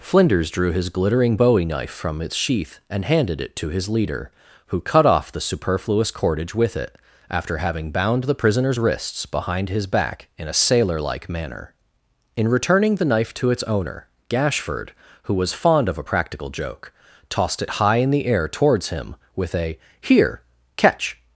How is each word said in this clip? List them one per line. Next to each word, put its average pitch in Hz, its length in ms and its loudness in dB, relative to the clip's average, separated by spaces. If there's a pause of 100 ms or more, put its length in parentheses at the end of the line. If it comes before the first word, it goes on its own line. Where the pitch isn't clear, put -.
Flinders 113 480 4
drew 90 220 0
his 90 180 -2
glittering 110 480 2
bowie 113 300 4
knife 69 240 -4
from 78 320 -6
its 85 120 -8
sheath - 460 -4 (100)
and 101 140 -4
handed 104 380 0
it - 140 -10
to 82 120 -6
his 90 220 -4
leader, 90 420 -2 (360)
who 90 120 -2
cut 156 260 4
off 82 240 2
the - 120 -8
superfluous 101 680 -2
cordage 82 440 -2
with 113 220 0
it, 62 200 -8 (340)
after 85 280 -4
having 80 340 -4
bound 110 320 0
the 135 100 -2
prisoner's 123 460 2
wrists - 480 -2
behind 90 440 -4
his 101 180 -2
back 95 400 -2 (100)
in 80 80 -10
a 76 80 -8
sailor 95 480 2
like 69 260 -6
manner. 69 460 -8 (640)
In 110 120 2
returning 190 480 2
the 180 80 -2
knife 113 300 2
to 123 160 0
its 123 140 -2
owner, 95 420 -4 (240)
Gashford, 123 600 -2 (340)
who 104 100 -2
was 92 180 0
fond 156 360 2
of 80 100 -4
a 71 60 -8
practical 71 480 -4
joke, 71 420 -10 (380)
tossed 92 320 -2
it - 80 -6
high 107 260 2
in 131 140 2
the 143 160 0
air 98 200 0
towards 135 440 2
him 62 260 -8 (180)
with 92 200 -4
a 82 240 -4 (240)
"Here, 156 400 4 (340)
catch." - 420 2 (160)